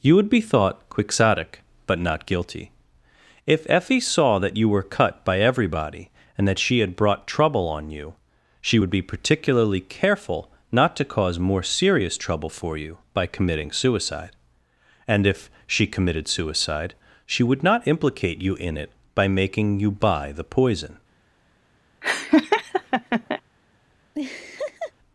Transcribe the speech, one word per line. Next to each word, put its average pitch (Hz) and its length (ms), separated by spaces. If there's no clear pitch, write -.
You 147 120
would 208 160
be 240 100
thought 104 480
quixotic 104 720
but 90 140
not 82 260
guilty. - 460
If 156 240
Effie 180 300
saw 127 400
that 98 180
you 110 100
were 101 300
cut 107 260
by 95 160
everybody 87 720
and 101 100
that 95 100
she - 220
had 95 160
brought 104 320
trouble 139 400
on 76 240
you, 76 240
she - 180
would 98 140
be 95 120
particularly 110 800
careful - 680
not 131 260
to 143 80
cause 90 340
more 92 260
serious 160 520
trouble 82 320
for 80 280
you 78 220
by 90 140
committing 80 460
suicide. 90 580
And 101 180
if - 240
she - 220
committed 82 400
suicide, 78 680
she - 180
would 135 200
not 214 240
implicate 117 560
you 95 140
in 82 200
it 73 140
by 98 120
making 98 520
you 104 120
buy 82 400
the 80 140
poison. - 540